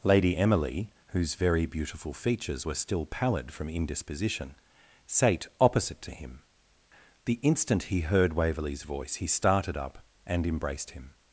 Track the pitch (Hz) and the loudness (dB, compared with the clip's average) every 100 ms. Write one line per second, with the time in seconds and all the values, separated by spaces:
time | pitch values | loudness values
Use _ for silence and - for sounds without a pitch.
0 | 98 98 90 82 104 98 69 71 107 _ | 6 6 6 4 4 4 2 -4 -6 _
1 | _ 90 82 - 90 82 82 78 76 80 | _ -2 -2 0 2 2 0 -2 -6 -8
2 | 78 71 123 120 - 69 80 71 - 92 | -10 -4 -2 -2 -4 -6 -6 -6 -2 -4
3 | 76 - 127 90 64 - 78 82 78 73 | -2 -2 0 0 -4 -8 -6 -2 -2 -4
4 | - 76 107 - 67 69 _ _ _ _ | -8 -4 -4 -4 -10 -14 _ _ _ _
5 | - - 123 87 - _ 127 123 - - | -6 2 2 2 -4 _ 4 4 -2 -10
6 | - 87 67 64 _ _ _ _ _ - | -14 -14 -14 -16 _ _ _ _ _ -20
7 | _ _ - 120 143 156 - 101 - 92 | _ _ -4 0 2 2 2 0 2 -2
8 | 78 95 92 80 82 78 76 69 73 71 | 2 4 4 4 0 0 -4 -6 -6 -8
9 | 64 - 90 - 101 98 87 73 67 - | -8 -6 -4 0 2 2 0 -6 -8 -12
10 | - _ - 87 85 78 71 71 - 69 | -20 _ -4 -2 0 -2 -4 -6 -10 -14
11 | 65 _ _ | -18 _ _